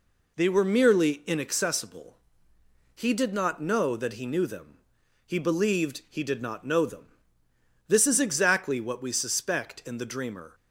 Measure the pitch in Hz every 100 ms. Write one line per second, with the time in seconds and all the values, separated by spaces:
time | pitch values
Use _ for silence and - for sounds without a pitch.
0 | _ _ _ - 180 190 190 220 254 196
1 | 156 143 - 160 131 - 185 - 101 85
2 | - _ _ _ _ _ _ _ _ -
3 | 240 233 247 202 185 156 156 226 151 113
4 | 120 110 123 160 160 101 76 71 _ _
5 | _ _ _ 175 160 165 214 190 156 131
6 | _ - 135 127 120 107 127 165 143 90
7 | 76 _ _ _ _ _ _ _ - 208
8 | 285 254 254 147 185 190 - 131 113 123
9 | 131 117 123 - - 165 110 - - 120
10 | 120 127 127 95 80 _ _